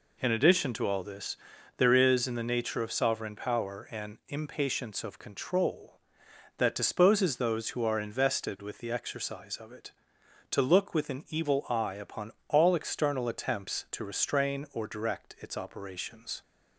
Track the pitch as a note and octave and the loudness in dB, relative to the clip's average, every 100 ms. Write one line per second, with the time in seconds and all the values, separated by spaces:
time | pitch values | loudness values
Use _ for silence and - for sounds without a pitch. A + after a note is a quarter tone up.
0 | _ _ B2 A2+ D3 F3+ C#3 A2+ A2 G2 | _ _ 0 6 6 6 0 -2 -2 -2
1 | F#2 G2+ - - - - - - B2+ B2+ | -4 -10 -12 -12 -18 -20 -20 4 6 8
2 | C3 B2+ B2 A#2+ A#2 A#2+ A#2 B2+ A2+ - | 6 4 0 -4 -2 -2 -2 -4 -4 0
3 | A#2+ A2 A2 G#2 - A#2+ G2 G2 - A2 | 2 2 -4 -6 -2 0 0 -6 -8 -8
4 | G#2+ G#2 - D3 D3+ - C#3 - A#2 - | -8 -12 -8 -6 -6 -2 -2 -2 -6 -6
5 | G#2+ - - G2+ - F3+ E3 F#2+ - _ | -8 -10 -14 -12 -2 0 0 -2 -16 _
6 | _ _ - - - - A#2+ - A#2+ - | _ _ -20 -20 -20 0 2 2 -2 6
7 | F3+ G#3+ F#3 B2+ A#2+ A2+ A2+ B2+ A2+ A2 | 6 6 0 0 0 0 -2 -2 0 0
8 | G#2 G#2+ C3+ - - G2 G2+ - A#2 A#2+ | -2 0 0 0 -4 -6 -8 -8 -6 -6
9 | - A#2 - F#2+ G2+ - A2+ B2 - _ | -6 -8 -8 -10 -10 -12 -12 -16 -18 _
10 | _ _ _ - _ - C3 F#3 F#3+ D#3+ | _ _ _ -20 _ 0 6 6 6 -2
11 | D3 C3+ - D#3 D3 C#3 - A#2 G#2 G2+ | -2 -8 -4 -4 0 0 2 0 0 -4
12 | G2+ - G#2+ - _ D3 F3 F3+ - - | -8 -8 -10 -12 _ 4 6 4 -2 0
13 | D3 C#3 A#2+ A2 - G#2+ F#2+ - - - | 0 2 -2 -2 -2 -4 -4 -10 -8 -8
14 | G2+ - - C#3+ C#3 C#3 D3 A#2 G#2+ G#2+ | -6 -4 0 0 0 -2 -6 -6 -6 -4
15 | A2 G2 _ - A2 - F#2+ G#2+ G2 F#2 | -4 -4 _ -16 -8 -8 -8 -10 -10 -8
16 | - A2 A2+ - _ _ _ | -10 -12 -12 -12 _ _ _